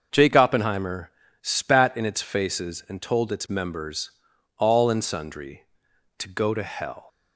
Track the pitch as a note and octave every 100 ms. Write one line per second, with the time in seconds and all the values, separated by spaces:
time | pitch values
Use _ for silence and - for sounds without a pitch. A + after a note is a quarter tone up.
0 | _ - D3 C#3+ B2+ A#2+ A2 G2 F#2+ F#2
1 | F#2 _ _ _ - - - C3+ B2+ A#2+
2 | A2 G2+ - G2+ F#2+ - F2 E2+ - G2
3 | - A#2+ A2+ G#2 - G2 F2+ E2 D#2 D#2
4 | - _ _ _ _ _ G#2+ A#2 A#2+ A2
5 | - F2 D2+ D2 C#2 D2 _ _ _ _
6 | _ _ G2 F#2 G#2+ A2 G2 - D2 -
7 | - _ _